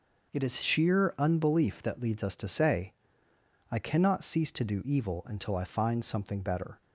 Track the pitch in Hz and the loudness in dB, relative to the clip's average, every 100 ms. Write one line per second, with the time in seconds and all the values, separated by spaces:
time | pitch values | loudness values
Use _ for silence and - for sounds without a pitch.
0 | _ _ _ 147 131 - - - 165 190 | _ _ _ -2 -2 -2 0 2 4 4
1 | 196 - 147 165 156 160 131 - - - | 2 2 2 4 4 4 2 0 -6 -2
2 | 120 107 98 - 98 - 156 90 92 _ | -2 -2 -2 -2 -2 2 2 2 -4 _
3 | _ _ _ _ _ _ _ 113 - 156 | _ _ _ _ _ _ _ -6 0 2
4 | 196 190 - 165 156 - 110 101 135 143 | 4 2 -2 -2 -2 -4 -2 -2 0 -2
5 | 104 85 - 104 - 92 92 - 113 117 | -2 -6 -6 -8 -2 -2 -2 -2 0 0
6 | - 110 92 101 95 90 - - _ | -2 -4 -4 -4 -2 -4 -6 -14 _